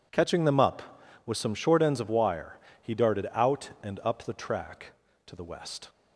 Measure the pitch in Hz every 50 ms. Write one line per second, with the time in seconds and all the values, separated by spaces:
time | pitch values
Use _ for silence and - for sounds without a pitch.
0 | _ _ - - 170 - - 175 160 151 139 139 127 87 - - - - - -
1 | - - - - _ - 113 - - 117 104 - - 160 165 165 156 151 143 117
2 | 113 104 110 113 113 98 87 80 71 - - - - - - _ _ - 113 104
3 | 120 113 104 98 95 98 - 110 120 131 143 - - - - - - 104 98 95
4 | - 113 113 - - - 117 - - - 113 92 80 - - _ - - _ _
5 | _ _ _ _ _ - - 87 87 85 82 - - - - - - - _ _
6 | _ _ _